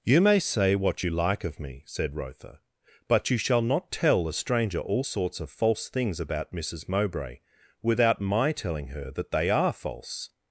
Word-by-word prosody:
"You 135 +7 +6
may 205 +2 +7
say 100 - +3
what 95 -1 0
you 90 - -1
like 85 +4 0
of 80 -3 -5
me," 70 -2 -10
said 75 0 -4
Rotha; 65 -4 -10 0.5
"but - - +4
you 125 - +3
shall 120 +2 +3
not 140 +10 0
tell 90 - +3
a - - -5
stranger 115 -8 0
all 115 +7 -1
sorts 90 -9 -3
of 80 - -8
false 110 -1 0
things 110 -10 -2
about 85 - -4
Missus 85 -1 -6
Mowbray, 90 -11 -2 0.4
without 115 -1 +3
my 110 +10 +2
telling 80 - -5
her 70 -2 -8
that - - -6
they - - +1
are - - +3
false." - - -8
100 Hz, 190 wpm, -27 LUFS, 80-115 Hz, 0.5 s, may